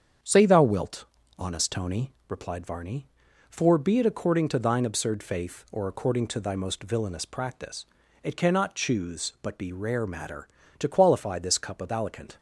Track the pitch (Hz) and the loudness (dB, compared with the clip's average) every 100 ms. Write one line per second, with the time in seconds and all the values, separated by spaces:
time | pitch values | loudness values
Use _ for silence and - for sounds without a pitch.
0 | _ _ - 196 208 180 131 98 - - | _ _ 4 6 8 8 8 2 -4 -10
1 | - _ _ - 92 85 - - 90 98 | -18 _ _ -8 -6 -4 -4 -2 -2 -4
2 | 131 _ _ 92 - 87 87 85 87 131 | -6 _ _ -10 -8 -8 -8 -10 -8 -10
3 | - _ _ _ _ - 165 165 139 233 | -12 _ _ _ _ 2 4 4 4 2
4 | 226 - 175 165 156 131 113 120 120 104 | 0 0 0 2 2 0 2 2 0 -2
5 | 113 104 - 90 87 - - 107 95 - | -2 -4 -4 -6 -6 -10 -12 -6 -6 -2
6 | 131 120 117 117 101 98 95 - 95 113 | 0 0 -2 -4 -4 -4 -4 -6 -4 -4
7 | 104 85 - - 127 - - - - _ | -4 -6 -10 -6 -8 -8 -14 -14 -16 _
8 | _ _ - - 175 185 196 - - 113 | _ _ -8 0 2 2 0 -4 0 0
9 | 85 85 - _ 104 - 92 92 107 120 | -2 -6 -8 _ -10 -8 -10 -6 -4 -4
10 | 107 82 78 73 - _ - _ 143 - | -4 -8 -10 -12 -16 _ -20 _ 0 6
11 | 185 135 104 90 90 - - 98 92 113 | 8 6 0 -4 -2 -2 -4 -10 -6 -4
12 | 95 - - - | -4 -8 -18 -18